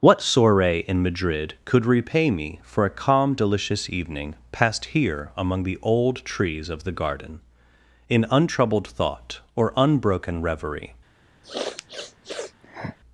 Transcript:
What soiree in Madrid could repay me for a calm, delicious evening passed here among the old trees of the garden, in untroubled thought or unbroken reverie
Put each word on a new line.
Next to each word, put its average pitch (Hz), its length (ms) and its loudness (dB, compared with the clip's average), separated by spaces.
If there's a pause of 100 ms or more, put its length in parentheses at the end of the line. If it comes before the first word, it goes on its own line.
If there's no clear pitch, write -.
What 175 180 8
soiree 95 680 4
in 92 160 0
Madrid 85 500 -2 (100)
could 123 220 2
repay 123 460 2
me 78 320 -6
for - 220 0
a 98 120 -4
calm, 135 380 2
delicious 104 520 -2
evening 76 460 -6 (180)
passed - 460 -2
here 82 400 -2
among 92 240 0
the 92 220 -4
old 120 420 0
trees 78 440 -4
of 80 160 -8
the 92 60 -4
garden, 78 480 -6 (720)
in 117 220 4
untroubled 123 560 2
thought - 540 -6 (140)
or 113 220 0
unbroken 107 640 2
reverie 80 540 -6 (2250)